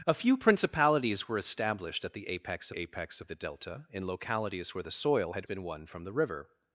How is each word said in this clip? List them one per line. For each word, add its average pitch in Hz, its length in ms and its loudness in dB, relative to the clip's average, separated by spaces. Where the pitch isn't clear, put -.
A 160 80 4
few 254 200 6
principalities 151 920 4
were 113 100 0
established 101 640 -2
at 107 100 -6
the 101 140 -10
apex 90 480 -6
apex 82 460 -8
of - 80 -14
the 85 80 -8
Delta 87 560 -8
in 95 120 -6
localities 92 720 -4
where 92 80 -4
the 82 80 -8
soil 101 440 2
had 95 160 -6
been 95 160 -6
won 78 220 -8
from 85 180 -12
the 95 100 -10
river. 101 360 -2